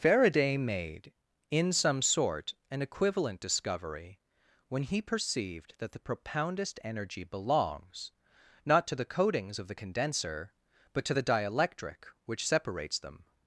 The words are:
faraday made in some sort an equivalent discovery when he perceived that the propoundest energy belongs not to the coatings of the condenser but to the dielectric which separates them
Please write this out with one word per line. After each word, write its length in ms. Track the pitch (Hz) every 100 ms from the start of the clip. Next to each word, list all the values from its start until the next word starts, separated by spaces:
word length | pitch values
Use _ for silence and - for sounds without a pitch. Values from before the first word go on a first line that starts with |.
faraday 560 | 156 226 233 147 139 139
made 560 | 123 98 82 78 - _ _ _ _
in 200 | 151 180
some 300 | 175 160 135
sort 540 | - - 117 78 - - _
an 100 | 135
equivalent 580 | 139 - 196 190 139 92
discovery 800 | 92 - 107 92 85 78 87 95 _ _ _ _ _
when 140 | 131
he 180 | 135 202
perceived 760 | 208 226 - - 95 82 - -
that 140 | 113
the 80 | -
propoundest 800 | - 120 - 151 160 185 202 -
energy 400 | 110 110 98 -
belongs 880 | 87 98 104 147 90 73 92 - - _ _ _ - -
not 220 | 147 160 -
to 80 |
the 100 | 131
coatings 540 | 117 - 202 156 95 104
of 80 | 95
the 100 | 101
condenser 800 | 98 90 147 143 87 78 92 _ _ _ _
but 100 | 135
to 100 | -
the 120 | 139
dielectric 840 | 127 113 101 117 175 - 78 - - _ -
which 200 | 113 -
separates 540 | 160 - 87 76 -
them 240 | 71 82 _ _